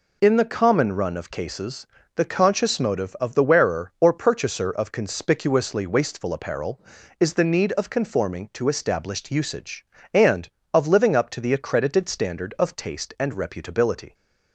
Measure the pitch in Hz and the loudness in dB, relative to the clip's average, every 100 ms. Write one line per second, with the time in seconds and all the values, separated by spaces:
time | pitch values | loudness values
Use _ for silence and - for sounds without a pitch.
0 | _ _ 208 226 226 - 233 202 113 95 | _ _ 4 4 0 2 4 4 2 0
1 | 92 87 - - 82 - 104 131 - _ | -2 -4 -8 -8 -8 -6 -10 -10 -18 _
2 | _ - 170 - 190 202 233 - 117 92 | _ -4 -4 2 2 2 -2 0 -2 -2
3 | 95 - 123 143 139 165 113 82 87 _ | -4 -4 0 2 4 6 4 0 -8 _
4 | 170 165 - 233 135 - 95 - 110 - | 4 4 0 0 -4 -2 -4 -4 -6 -6
5 | 104 - - 151 147 131 - 107 95 113 | -8 -6 0 0 2 0 0 -6 0 0
6 | 147 - 90 82 101 69 80 135 _ - | -2 -8 -8 -6 -6 -6 -8 -10 _ -20
7 | - _ 160 - 165 175 196 - 202 240 | -20 _ 0 2 2 2 0 -2 -4 -4
8 | 220 131 101 87 107 - 123 147 - 87 | -2 -2 -2 -4 -10 -4 -4 -2 -4 -4
9 | 85 98 - 143 143 - - - _ _ | -4 -10 -6 -6 -4 -10 -12 -18 _ _
10 | - 190 208 92 85 _ _ 165 147 202 | -2 4 4 4 -6 _ _ 0 4 4
11 | 226 131 - - 120 135 - 123 135 190 | 6 2 0 -4 -2 -2 0 0 2 0
12 | 180 - 98 85 92 - 175 - 95 76 | -2 -4 -4 -4 -8 -4 -4 -4 -10 -10
13 | - - 139 98 85 - 82 90 117 - | -12 -6 -6 -4 -8 -8 -6 0 0 -2
14 | - _ _ _ _ | -10 _ _ _ _